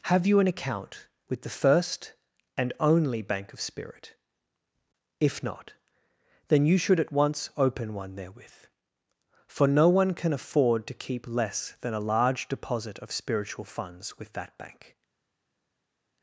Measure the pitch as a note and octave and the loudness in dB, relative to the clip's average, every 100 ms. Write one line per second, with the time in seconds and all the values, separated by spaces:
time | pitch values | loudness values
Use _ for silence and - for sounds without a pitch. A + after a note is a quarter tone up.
0 | - F3+ F#3 G3+ F#3+ F3+ C3+ G#2 - - | 2 2 6 4 4 0 -4 -4 -6 -18
1 | - _ _ A2+ - - C#3 D#3 F3 - | -20 _ _ -8 -6 2 4 4 2 -8
2 | - _ _ _ _ - B2+ - D3+ E3 | -14 _ _ _ _ -4 -4 0 4 4
3 | D3 A#2 G2+ G2 G2+ - - - - - | 2 -2 -4 -6 -6 -10 -10 -8 -12 -14
4 | - _ _ _ _ _ _ _ _ _ | -20 _ _ _ _ _ _ _ _ _
5 | _ _ D3 - A#2+ - - - _ _ | _ _ 0 0 -8 -8 -16 -20 _ _
6 | _ _ _ _ _ D3 D3 F3+ - F3 | _ _ _ _ _ 4 4 2 2 0
7 | D3+ C#3+ D3 D3+ - - C3 B2 A2 G#2 | 2 0 0 -2 -10 0 0 0 -8 -6
8 | F#2+ F#2+ F#2 A2 - - _ _ _ _ | -10 -10 -12 -14 -20 -20 _ _ _ _
9 | _ _ _ _ _ - C#3 C#3+ E3 F#3 | _ _ _ _ _ 0 4 6 6 6
10 | F#3+ F3 E3+ C#3 - D3+ B2+ A2+ A2 - | 2 0 -2 -2 0 2 4 2 -2 -14
11 | - B2 - A#2 G#2+ - - - B2 A2 | -8 -8 -4 -4 -2 -6 -10 -10 -6 -4
12 | G#2+ A2 B2 B2+ - C3+ - A#2+ A2 G2+ | 0 2 2 0 -6 -8 -4 -6 -6 -12
13 | A2+ - - A2 G#2 - G#2 - F#2+ F2+ | -10 -10 -4 -4 -4 -10 -10 -10 -10 -12
14 | - - G#2+ - F2+ - E2+ - - _ | -16 -14 -12 -10 -12 -14 -18 -18 -20 _
15 | _ _ _ _ _ _ _ _ _ _ | _ _ _ _ _ _ _ _ _ _
16 | _ _ | _ _